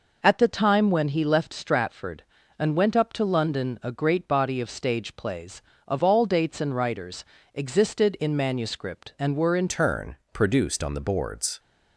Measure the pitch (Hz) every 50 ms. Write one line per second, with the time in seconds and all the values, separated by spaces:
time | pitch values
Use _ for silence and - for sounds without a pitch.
0 | _ _ _ _ - 196 208 - 240 220 - - 214 208 202 208 214 208 180 160
1 | 147 147 139 160 156 147 156 160 160 - - - - - 156 127 117 - - -
2 | - 92 82 76 _ _ _ _ _ _ _ - 151 156 151 165 196 220 - 233
3 | 220 _ - - 220 190 180 160 156 160 143 135 127 131 120 - - 123 120 -
4 | 147 156 170 185 180 - 143 139 135 139 131 127 120 110 - - - 131 117 117
5 | 101 - - - - 113 92 85 85 92 - - _ _ _ _ _ - 139 135
6 | 160 185 202 226 240 190 190 170 160 156 - - 156 143 131 123 123 120 110 98
7 | 87 90 90 - - _ _ _ _ _ _ 143 139 127 127 185 214 - - -
8 | 214 208 185 - 156 151 151 143 135 131 127 123 113 107 - _ - 95 85 _
9 | - - _ - 139 143 139 147 160 170 175 180 185 175 - - 165 113 69 53
10 | 50 58 - _ _ _ _ - 110 95 113 139 101 69 - - 82 71 71 71
11 | 71 101 98 90 69 53 52 55 - - - - _ _ _ _ _ _ _